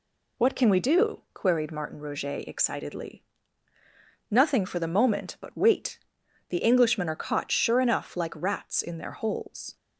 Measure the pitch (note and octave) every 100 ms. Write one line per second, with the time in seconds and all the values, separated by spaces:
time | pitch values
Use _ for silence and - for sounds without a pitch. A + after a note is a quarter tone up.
0 | _ _ _ _ B3+ C4 A#3 F#3 B3 E4+
1 | - - _ - F#3 E3 D#3 D3+ D3+ D3+
2 | D3 C#3+ C#3+ C#3+ - - - C#3+ D3 D3
3 | - - _ _ _ _ _ _ _ _
4 | _ _ _ G#3+ C#4+ B3 F#3+ F3 E3 F3
5 | B3 F#3 - - - - G#3 G3+ - -
6 | _ _ _ _ _ F3+ A3+ B3 A#3 -
7 | E3+ D#3 - G3+ - - - A#3+ B3 E3+
8 | - F3 E3 D#3 F3 G3 - - - E3
9 | - - A3 F3+ - - - - _